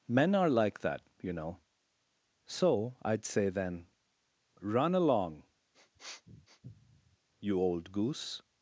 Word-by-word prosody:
"Men 140 +10 +5
are 185 -4 +5
like 115 -6 +3
that, - - -3 0.2
you 90 - -5
know. 85 +1 -8 0.9
So 115 +5 +1
I'd 110 0 -1
say 105 -2 +1
then: 90 -3 -5 0.7
'Run 125 - +2
along, 90 - +2 2.0
you 100 -3 0
old 90 0 -1
goose! 110 +10 -3
105 Hz, 105 wpm, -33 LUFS, 90-125 Hz, 2.0 s, Men